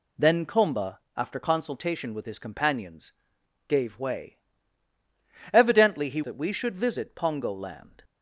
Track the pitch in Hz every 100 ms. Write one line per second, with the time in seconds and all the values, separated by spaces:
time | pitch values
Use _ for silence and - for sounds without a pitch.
0 | _ - 151 165 160 226 196 110 95 95
1 | _ - 123 131 - 160 151 135 175 165
2 | 127 107 113 104 110 101 151 131 92 80
3 | - _ _ _ _ _ _ 143 120 -
4 | 131 104 73 _ _ _ _ _ _ _
5 | _ _ _ - - 220 233 220 214 147
6 | 147 147 139 110 165 202 240 180 240 196
7 | 110 - 165 147 120 98 95 78 - -
8 | _ _